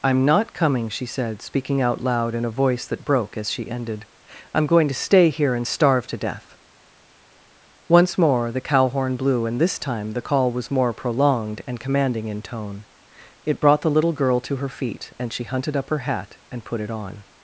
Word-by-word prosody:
"I'm 130 -1 +3
not 155 +10 +3
coming," 130 -9 +1
she 120 +4 -5
said, 115 -4 -5
speaking 135 0 -2
out 120 -2 0
loud 120 -2 0
in 115 0 -2
a 120 - -2
voice 125 +1 0
that - - -6
broke 125 -8 0
as 105 0 -3
she - - -5
ended, 115 -3 -7 0.4
"I'm 155 - +2
going 165 0 +5
to 135 - -3
stay 180 +3 +6
here 145 -3 +1
and 120 0 -2
starve 130 -2 +3
to - - -6
death!" - - -7 1.3
Once 175 +2 +6
more 130 -9 +3
the 130 +2 -4
cow 135 -2 +4
horn 130 -1 -2
blew, 130 -3 +1
and 115 +3 -3
this 175 +3 +2
time 110 -6 -5
the 120 - -4
call 130 -4 +1
was 125 +1 -5
more 125 -3 +2
prolonged 120 -4 0
and 120 -2 -6
commanding 135 -5 0
in 105 0 -6
tone. 105 -3 -9 0.6
It 150 - -1
brought 150 0 +5
the 160 - +1
little 160 +2 +3
girl 130 -4 +2
to 140 +2 -4
her 135 0 -4
feet, 130 -5 -7
and 120 -2 -5
she 120 - -4
hunted 130 +4 -4
up 135 -1 -2
her 155 -1 0
hat 100 -5 -5
and 120 -3 -10
put 115 - -5
it 105 +1 -6
on. 105 -2 -9
125 Hz, 210 wpm, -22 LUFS, 115-140 Hz, 1.3 s, stay